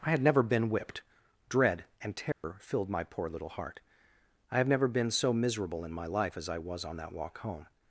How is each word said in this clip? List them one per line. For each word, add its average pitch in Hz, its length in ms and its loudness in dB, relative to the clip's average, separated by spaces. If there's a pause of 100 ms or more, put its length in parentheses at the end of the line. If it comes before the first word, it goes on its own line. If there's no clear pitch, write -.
"I 156 60 0
had 156 140 4
never 135 180 8
been 113 280 4
whipped. - 340 -2 (440)
Dread 113 380 2 (160)
and 107 160 -6
terror - 420 -6
filled 101 300 -2
my 87 140 -2
poor 82 260 -6
little 80 200 -8
heart. - 320 -8 (680)
I 120 80 0
have 127 100 4
never 135 200 4
been 117 240 2
so 131 200 2
miserable 107 540 0
in 82 80 -8
my 85 140 -6
life 98 300 -2
as 82 120 -8
I 85 80 -4
was 85 260 -6
on 82 140 -8
that 82 160 -10
walk 82 260 -8
home. 82 280 -8 (240)